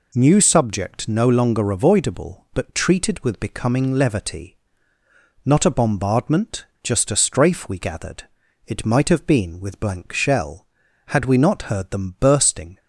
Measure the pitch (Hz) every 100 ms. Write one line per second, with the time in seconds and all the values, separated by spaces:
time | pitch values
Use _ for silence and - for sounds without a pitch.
0 | _ 123 131 208 - 170 123 98 90 -
1 | - 107 123 123 120 110 101 95 135 202
2 | 131 82 80 - _ - - - - 185
3 | - 185 127 98 104 - 123 127 131 131
4 | 135 107 - 80 80 _ _ _ _ _
5 | _ _ _ _ 131 147 - 127 117 101
6 | 98 113 - 156 226 - - _ - 120
7 | - 104 - - 160 175 - 92 95 80
8 | 82 80 - _ _ _ - 107 110 120
9 | 151 165 - 139 90 87 98 - 107 90
10 | - - - 131 73 78 _ _ _ _
11 | - 143 123 127 156 214 - 101 92 101
12 | 95 90 135 143 - - 82 90